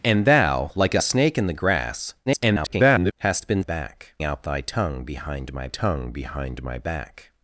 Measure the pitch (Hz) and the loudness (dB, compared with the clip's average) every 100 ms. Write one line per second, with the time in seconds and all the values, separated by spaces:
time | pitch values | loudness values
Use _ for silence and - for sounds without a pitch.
0 | 120 104 104 147 82 65 69 95 95 98 | 2 4 6 6 4 0 -2 0 2 2
1 | - 127 151 147 95 76 92 85 60 - | 2 2 2 2 -2 0 0 0 -2 -8
2 | - - 131 139 117 101 76 95 131 120 | -12 -6 -2 2 2 2 0 4 4 6
3 | 90 - 101 90 - 98 92 82 62 - | 2 0 -2 -2 -2 -2 0 -4 -6 -14
4 | - _ 76 71 78 71 67 - 92 65 | -20 _ -4 -4 -4 -4 -4 -2 -2 -4
5 | 64 65 76 71 65 65 65 - 107 76 | -8 -8 -6 -8 -8 -8 -10 -2 -2 -2
6 | 62 64 64 - 65 62 62 62 82 78 | -4 -8 -8 -6 -6 -6 -8 -8 -6 -8
7 | 55 - - _ | -10 -18 -20 _